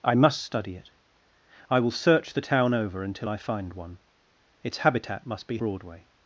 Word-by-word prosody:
I 120 -1 +4
must 145 +3 +6
study 105 -6 -5
it. 90 - -18 0.8
I 130 - +5
will 120 -1 +1
search 160 +7 +3
the 140 - -1
town 125 -4 +3
over 100 -5 -2
until 100 +2 -6
I 105 0 -3
find 100 -4 -6
one. 90 0 -14 0.6
Its - - -6
habitat - - +1
must - - -8
be 115 - -4
Broadway." 95 -7 -7
110 Hz, 180 wpm, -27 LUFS, 95-125 Hz, 0.8 s, must